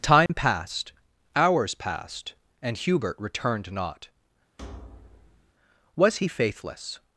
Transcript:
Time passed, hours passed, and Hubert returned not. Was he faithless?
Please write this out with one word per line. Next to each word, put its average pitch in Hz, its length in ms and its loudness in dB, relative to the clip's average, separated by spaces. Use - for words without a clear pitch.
Time 160 320 6
passed, - 580 -2
hours 151 400 4
passed, - 580 -8
and 120 160 -4
Hubert 131 440 0
returned 104 520 -4
not. 90 360 -6
Was 196 220 4
he - 120 0
faithless? - 680 -4